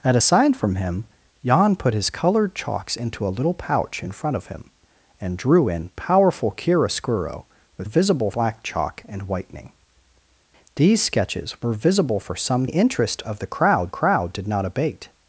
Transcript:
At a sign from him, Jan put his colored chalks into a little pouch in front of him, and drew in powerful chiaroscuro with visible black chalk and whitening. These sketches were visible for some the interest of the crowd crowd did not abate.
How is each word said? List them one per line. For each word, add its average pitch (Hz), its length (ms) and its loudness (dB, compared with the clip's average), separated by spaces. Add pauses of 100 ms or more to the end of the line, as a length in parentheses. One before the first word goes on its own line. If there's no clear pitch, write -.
At 127 120 4
a 120 60 6
sign 247 340 4
from 98 240 0
him, 92 280 -4 (400)
Jan 180 300 4
put 123 180 0
his 107 160 -2
colored 202 460 0
chalks - 400 -6
into 113 320 -4
a 92 80 -2
little 147 180 0
pouch - 480 -2
in 90 100 -8
front 139 260 -4
of 90 100 -6
him, - 240 -14 (480)
and 90 180 -4
drew 147 300 4
in 85 300 -4
powerful 180 540 2
chiaroscuro 117 920 -2 (320)
with 101 120 -8
visible 127 500 2
black 113 300 -2
chalk - 460 -6
and 95 160 -10
whitening. 92 480 -8 (1040)
These 196 260 4
sketches - 600 -2
were 120 100 0
visible 127 480 2
for - 160 -8
some 127 320 0
the 123 120 -4
interest 127 460 2
of 107 180 -8
the - 60 -6
crowd 135 440 2
crowd 135 440 0
did 101 160 -8
not 101 160 0
abate. 117 460 -4 (200)